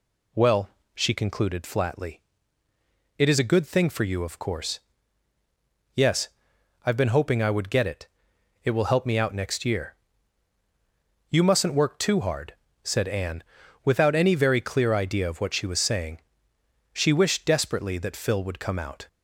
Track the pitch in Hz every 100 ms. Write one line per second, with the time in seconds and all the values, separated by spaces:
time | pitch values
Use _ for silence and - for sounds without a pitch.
0 | _ _ _ - 120 104 95 _ _ -
1 | - 117 107 - 104 87 - 107 87 -
2 | 87 - _ _ _ _ _ _ _ _
3 | _ _ 143 139 117 180 151 185 170 -
4 | 104 90 85 - - 82 - - _ _
5 | _ _ _ _ _ _ _ _ _ -
6 | 131 - - _ _ _ _ _ - 120
7 | 127 131 147 120 107 104 98 131 101 73
8 | - _ _ _ _ _ - 113 101 131
9 | 127 110 110 98 95 - 123 107 73 _
10 | _ _ _ _ _ _ _ _ _ _
11 | _ _ _ 151 180 196 175 143 147 _
12 | - 202 95 71 78 _ _ _ - 120
13 | 92 98 87 82 - - - _ - 131
14 | 151 156 185 170 135 127 - 135 120 107
15 | 95 101 87 85 98 - 98 87 - 104
16 | 80 80 _ _ _ _ _ _ _ -
17 | 160 151 185 - - 156 - 98 98 90
18 | 95 - - 101 95 90 - 92 73 -
19 | - _